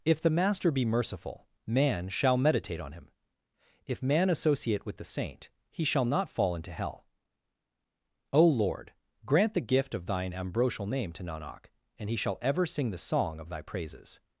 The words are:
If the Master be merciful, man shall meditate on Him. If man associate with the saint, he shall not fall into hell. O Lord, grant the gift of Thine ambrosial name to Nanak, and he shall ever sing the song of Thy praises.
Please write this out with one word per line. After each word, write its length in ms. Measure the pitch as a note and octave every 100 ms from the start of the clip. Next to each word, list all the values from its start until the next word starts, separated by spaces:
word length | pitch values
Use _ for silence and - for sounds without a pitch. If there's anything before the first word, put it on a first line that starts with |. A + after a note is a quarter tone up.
If 180 | - D#3
the 80 | E3
Master 420 | D#3+ F#3+ G3 F3
be 140 | C3+
merciful, 600 | A#2 A#2 A#2 F#2 - - _ _ -
man 420 | A#2+ C#3+ F#2 F#2
shall 280 | - C3+ B2+
meditate 420 | C#3 D#3 - E2
on 140 | D2
Him. 180 | D#2+ C2 _ _ _ _ _ _ _
If 160 | - B2
man 280 | C3 D3+ F#3+
associate 560 | E3 D#3 D3 - G#2
with 120 | G#2+ -
the 60 |
saint, 460 | - - F#2 - - _ _
he 140 | -
shall 220 | D3 D3
not 240 | A#2+ D3+ -
fall 260 | - F#2+
into 160 | E2+ E2
hell. 340 | E2 F2+ - _ _ _ _ _ _ _ _ _ _ _ _ _
O 120 | C#3+
Lord, 480 | E3+ B2 G2 - - _ _ _
grant 280 | A2 D3+ A3
the 80 | F3+
gift 320 | A#2 B2+ -
of 120 | G2
Thine 280 | F2 F#2+ F#2
ambrosial 540 | F2 F#2 F#2+ B2 - G2+
name 240 | C3+ F2+
to 100 | E2
Nanak, 420 | F2+ D#2 D2+ A1 - _ _ _
and 100 | G#2
he 60 |
shall 240 | A2+ A2+ F#2+
ever 240 | B2+ D3
sing 240 | F3 - B2+
the 80 | F#2
song 420 | - - F2 D#2+
of 100 | D#2+
Thy 120 | F2
praises. 600 | - F#2+ D#2+ B1+ - - _ _